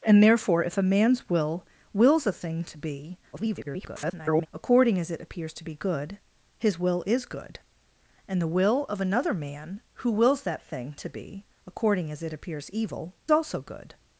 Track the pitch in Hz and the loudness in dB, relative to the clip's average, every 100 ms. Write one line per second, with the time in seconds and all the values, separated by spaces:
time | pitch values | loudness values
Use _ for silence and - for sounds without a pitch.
0 | - 208 208 226 - 170 - - 185 196 | 8 8 8 6 4 2 2 0 2 4
1 | 226 254 - 170 151 170 _ _ _ 196 | 4 2 0 0 0 -4 _ _ _ 4
2 | 247 311 233 - 165 165 170 147 156 143 | 6 6 0 -4 -6 -6 -8 -8 -8 -8
3 | 151 180 _ - 220 208 143 139 - - | -12 -16 _ -6 -4 -4 -6 -8 -10 -6
4 | 156 180 156 156 165 165 - 247 247 185 | -6 -4 0 0 0 -10 4 4 6 2
5 | 165 165 - - 160 - 160 151 196 151 | -2 -8 -8 -10 -10 -10 -12 -6 -4 -2
6 | 151 202 _ _ _ _ 220 165 180 175 | -6 -12 _ _ _ _ -2 0 0 0
7 | - 254 - 135 - - _ _ _ _ | 0 -2 -2 -12 -12 -20 _ _ _ _
8 | _ _ - 185 165 175 190 254 - 190 | _ _ -4 -2 0 2 2 2 -2 -4
9 | 190 202 320 185 147 143 156 196 _ - | 0 0 0 -2 -6 -10 -12 -14 _ -6
10 | 240 214 240 277 185 156 _ 139 123 147 | -2 4 4 2 -2 -6 _ -8 -8 -10
11 | - 110 - 196 - _ - - 220 196 | -10 -10 -12 -14 -16 _ -18 -2 0 0
12 | 156 151 165 151 - 151 - 220 220 - | -2 -6 -8 -8 -10 -10 -8 -6 -6 -6
13 | 170 _ - 311 311 147 131 - - - | -10 _ 2 2 2 -8 -8 -14 -14 -20
14 | _ | _